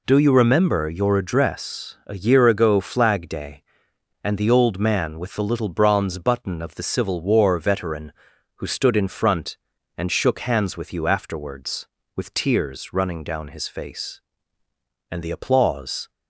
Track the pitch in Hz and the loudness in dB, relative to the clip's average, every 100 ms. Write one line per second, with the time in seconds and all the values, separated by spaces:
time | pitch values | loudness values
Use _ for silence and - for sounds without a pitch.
0 | - 139 147 131 117 147 185 87 78 85 | 4 4 6 6 6 4 2 0 -2 -2
1 | 101 101 90 123 120 80 - - - - | 2 2 2 0 0 -2 -12 -14 -16 -18
2 | - 98 101 131 120 104 113 101 - 127 | -12 -4 4 6 6 4 4 2 0 0
3 | 117 101 82 78 73 71 _ _ _ _ | 2 0 -4 -8 -8 -14 _ _ _ _
4 | _ _ 104 104 107 127 120 98 110 104 | _ _ -4 0 4 4 4 2 0 0
5 | 80 80 90 - 104 117 107 82 107 104 | -2 -6 -8 -4 -4 -2 -4 2 4 4
6 | 98 90 101 120 - 85 82 - - - | 0 -2 -2 -2 -4 -6 -8 -10 -6 -2
7 | 98 87 87 110 101 87 92 98 87 78 | -2 -2 2 4 4 2 0 -2 -4 -8
8 | 76 _ _ _ _ _ 95 - 131 104 | -10 _ _ _ _ _ -10 0 2 2
9 | 95 - 110 90 73 - _ _ _ - | -2 0 0 0 -4 -16 _ _ _ -6
10 | 90 - 131 - - 113 98 - 80 87 | -4 0 0 -2 -2 -2 -2 -6 -8 -4
11 | 80 98 - 80 73 67 67 - - _ | -2 -2 -4 -10 -8 -10 -10 -10 -12 _
12 | _ - - - 139 110 73 69 - 92 | _ -10 -6 -4 0 0 0 -8 -6 -2
13 | 92 85 78 78 76 76 - - 73 - | -2 -4 -6 -6 -8 -10 -10 -8 -10 -10
14 | - - _ _ _ _ _ _ _ _ | -14 -14 _ _ _ _ _ _ _ _
15 | _ 87 82 82 - 131 101 69 67 - | _ -6 -6 -8 0 2 2 0 -10 -12
16 | - _ | -14 _